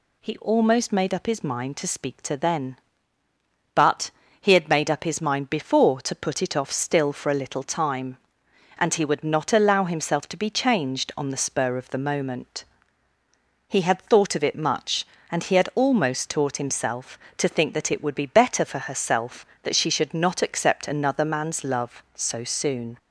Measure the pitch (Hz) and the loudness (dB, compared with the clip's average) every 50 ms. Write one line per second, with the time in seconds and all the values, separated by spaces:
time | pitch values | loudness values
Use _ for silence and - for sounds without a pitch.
0 | _ _ _ _ _ - 220 - - - 220 226 220 220 226 240 233 - 208 196 | _ _ _ _ _ -10 -10 -6 -2 0 2 4 4 4 4 4 2 0 0 0
1 | 190 190 190 175 _ 226 226 220 - 151 123 120 123 135 143 - - - - - | 0 0 -2 -2 _ -4 -4 -2 -2 -4 -4 -4 -4 -6 -6 -6 -6 -6 -6 -4
2 | - 131 - _ - - 151 131 170 170 170 151 131 131 127 _ _ _ _ _ | -6 -10 -10 _ -6 -6 -4 0 0 0 0 0 -4 -6 -10 _ _ _ _ _
3 | _ _ _ _ _ _ _ _ _ _ _ _ _ _ _ 165 147 160 - - | _ _ _ _ _ _ _ _ _ _ _ _ _ _ _ 4 4 4 4 0
4 | - - _ _ _ _ _ _ - 208 190 175 156 147 156 147 151 - 151 - | -8 -12 _ _ _ _ _ _ 4 6 6 6 6 4 0 2 2 0 -2 -2
5 | - 170 151 - 165 151 139 139 139 - - 151 - - - 302 254 160 131 135 | -2 -4 -4 -2 0 0 0 -2 -2 -4 -6 -6 -2 2 4 6 6 6 4 0
6 | - - 175 _ - 160 135 - 131 - - 147 139 - - - - - - 165 | -6 -8 -8 _ -6 -6 -4 -4 -4 -2 -2 -4 -4 -2 -4 -6 -2 2 2 2
7 | 147 143 143 - - 147 143 139 135 - - 131 - - - - 160 147 135 131 | 2 2 -2 -4 -2 -2 -2 -2 -4 -6 -8 -10 -8 -6 -4 -2 -2 -2 -2 -4
8 | 131 127 127 _ _ _ _ _ _ _ _ _ _ _ - - 170 165 - - | -8 -10 -12 _ _ _ _ _ _ _ _ _ _ _ -2 -2 0 0 2 0
9 | 156 143 147 143 - 156 156 156 - - 233 214 208 202 202 196 190 175 175 160 | 2 0 0 0 0 0 0 0 2 4 4 4 6 6 4 2 2 0 -2 -4
10 | - - 156 147 - _ - 170 208 214 _ - - 254 240 190 147 131 131 131 | -2 -2 -2 -2 -2 _ -8 -6 -6 -4 _ -2 0 2 0 2 0 -2 -4 -4
11 | - - - - 147 139 135 - - - _ 139 131 127 127 127 123 - - 131 | -6 -8 -6 -6 -4 -4 -2 -4 -4 -2 _ 0 0 0 -2 -4 -6 -6 -6 -4
12 | 139 143 147 143 139 131 123 123 - _ _ - - _ _ _ _ _ _ _ | -2 -2 -2 -2 -4 -4 -6 -8 -10 _ _ -16 -16 _ _ _ _ _ _ _
13 | _ _ _ _ _ _ _ _ _ _ _ _ _ _ - 196 165 180 190 - | _ _ _ _ _ _ _ _ _ _ _ _ _ _ 0 0 2 2 0 0
14 | _ - 240 208 202 - - 160 147 135 - 143 156 143 120 - - - - - | _ 4 6 6 6 4 0 0 0 -2 -2 -2 -2 -2 -2 -2 -4 -6 -6 -6
15 | - _ - _ _ _ 165 170 - - 190 180 185 - _ 226 254 277 262 214 | -6 _ -18 _ _ _ -4 -4 0 4 4 4 4 4 _ 2 4 4 4 4
16 | 147 127 127 - - _ - 156 147 139 - - 143 135 - - - 113 117 123 | 2 2 0 -2 -6 _ 0 0 0 0 -2 -4 -4 -4 -4 -2 -2 -4 -4 -6
17 | 127 - - _ - - _ - - 175 - - 160 151 - 156 - - - - | -10 -16 -20 _ -20 -20 _ -2 -2 0 2 2 0 0 0 -4 -2 -2 -4 -2
18 | - 147 135 - 143 135 _ 220 247 - - - 160 - - 139 - - - - | -2 -4 -4 -4 -6 4 _ 4 4 4 0 -2 -4 -2 -4 -8 -8 -6 -6 -6
19 | - - 135 117 113 120 - - - _ - _ _ - - - - 165 - - | 0 0 0 0 0 -4 -12 -18 -20 _ -20 _ _ -2 -2 0 0 0 0 0
20 | 160 147 - 165 165 185 180 - - - - - - 143 - - - - 151 147 | -2 -2 0 0 0 0 0 0 -4 -4 -4 0 2 2 2 2 -4 -4 -2 0
21 | 143 139 139 - 151 156 156 151 151 160 165 - - 135 131 120 120 117 - - | 0 0 0 0 -2 0 0 -2 -4 -4 -6 -6 -4 -2 -2 -2 -2 -4 -8 -20
22 | _ _ _ - - - - 117 120 - - - - 147 135 123 117 117 120 _ | _ _ _ -6 -6 -6 -6 -6 -6 -6 -6 -2 -2 -2 -2 -2 -6 -8 -12 _
23 | _ _ | _ _